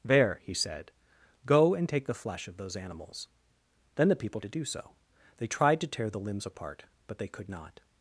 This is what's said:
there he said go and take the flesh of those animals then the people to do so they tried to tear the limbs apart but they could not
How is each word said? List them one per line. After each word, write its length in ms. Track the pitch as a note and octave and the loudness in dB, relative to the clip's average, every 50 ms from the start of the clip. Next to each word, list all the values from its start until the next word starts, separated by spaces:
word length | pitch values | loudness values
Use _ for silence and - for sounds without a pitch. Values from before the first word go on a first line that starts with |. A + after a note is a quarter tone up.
| - | 2
there 360 | A#2 C3+ C#3 B2+ G2+ E2+ - _ | 4 6 6 6 4 2 -6 _
he 100 | - F2 | -8 -4
said 380 | - - - D#2+ D2+ - - _ _ _ _ _ _ _ _ _ _ _ | -4 -4 -4 -6 -10 -12 -16 _ _ _ _ _ _ _ _ _ _ _
go 280 | B2+ C#3+ D3+ D#3 E3+ G3 | 4 6 6 8 6 4
and 140 | F3+ F3 | 0 -2
take 180 | - D3 C#3+ C3+ | 0 -2 -2 -2
the 80 | - A#2 | -4 -6
flesh 340 | - - A2 F#2 F2 - | -6 -6 -8 -8 -8 -10
of 100 | G#2+ F2 | -12 -12
those 180 | F#2+ G2 F#2+ F#2 | -12 -10 -8 -8
animals 520 | G2+ F#2 F2+ E2 D#2+ E2+ - - - - _ _ _ _ _ _ _ _ _ _ _ _ _ _ | -8 -8 -10 -12 -12 -14 -14 -14 -16 -16 _ _ _ _ _ _ _ _ _ _ _ _ _ _
then 120 | - D3+ | 4 4
the 80 | F#3+ C#3 | 4 4
people 260 | - - G#2 - A2 G#2+ | 2 0 -6 -6 -6 -8
to 60 | G2 | -6
do 160 | - - C#3+ | -6 -6 -6
so 300 | - - - - - _ _ _ _ _ _ _ _ _ | -6 -8 -10 -12 -14 _ _ _ _ _ _ _ _ _
they 100 | _ A#2+ | _ -6
tried 340 | A2 - - D3+ C#3+ D#3 D#3 | -6 2 4 6 6 6 4
to 60 | - | 0
tear 240 | C#3 - - A2+ G#2+ | -6 -4 -4 -4 -2
the 80 | G2+ G#2 | -2 -4
limbs 260 | G2+ G#2 G2+ G2+ - | -4 -4 -4 -4 -6
apart 400 | - _ - F2 D2 D2 - - _ _ _ _ | -8 _ -10 -12 -12 -12 -14 -20 _ _ _ _
but 120 | - G#2 - | -14 -8 -8
they 80 | G#2 | -8
could 240 | F#2 - - F#2+ F#2 | -8 -8 -12 -10 -10
not 320 | G2 E2+ D#2 D#2 _ - _ _ _ _ | -10 -10 -12 -14 _ -20 _ _ _ _